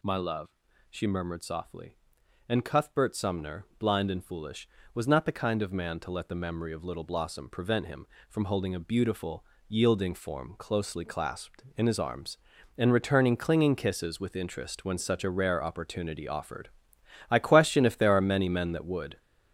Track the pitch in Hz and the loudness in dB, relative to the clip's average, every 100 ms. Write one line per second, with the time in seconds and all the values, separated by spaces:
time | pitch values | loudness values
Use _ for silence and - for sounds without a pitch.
0 | 104 95 87 78 78 _ _ _ _ - | -2 -2 -2 -6 -10 _ _ _ _ -4
1 | 110 95 87 85 - 85 - 85 82 _ | -2 -2 -4 -6 -6 -8 -8 -18 -18 _
2 | _ _ _ _ - 123 - 147 - - | _ _ _ _ -2 -2 2 0 2 0
3 | 127 - 101 87 76 80 - _ 107 101 | 0 0 -2 -2 -6 -10 -14 _ 2 2
4 | 98 90 - 85 76 - - _ - 120 | 2 -2 -6 -10 -8 -12 -16 _ -10 -4
5 | 120 151 160 - 120 110 98 95 87 82 | 4 4 2 -2 0 0 0 -2 -4 -6
6 | - 90 82 87 85 82 82 80 87 85 | -6 -8 -6 -6 -6 -6 -8 -8 -8 -8
7 | 80 85 80 - 71 - 90 110 - 71 | -4 -4 -4 -8 -12 -8 -2 -2 -4 -14
8 | - - _ - 98 98 95 90 82 117 | -16 -20 _ -6 -2 -2 -2 -6 -2 0
9 | 117 101 85 80 _ _ _ 107 120 110 | 0 -2 -8 -10 _ _ _ 2 4 4
10 | 92 87 - 71 64 95 - 104 101 85 | 0 -4 -8 -10 -10 -16 -2 -2 -2 -8
11 | 85 - 76 62 - - - - 117 104 | -8 -4 -4 -6 -16 -20 -14 -2 0 0
12 | 73 64 - - _ - - - 117 120 | -4 -6 -12 -16 _ -20 -20 0 4 4
13 | - 139 127 120 - 160 151 131 104 - | 4 4 4 2 2 4 4 4 0 -2
14 | 85 - 92 92 87 - 65 - 95 90 | -6 -6 -6 -6 -6 -8 -10 -8 -4 -4
15 | - 92 95 92 95 87 78 85 80 - | -2 -2 -2 0 0 0 -2 -6 -8 -6
16 | 82 78 73 76 - - - - _ _ | -6 -6 -6 -8 -8 -16 -16 -20 _ _
17 | _ - - 117 - 156 156 151 120 - | _ -20 2 2 8 8 8 4 4 6
18 | 107 98 95 95 92 90 87 82 78 87 | 6 6 4 2 2 0 -2 -4 -6 -6
19 | 73 - _ _ _ | -6 -14 _ _ _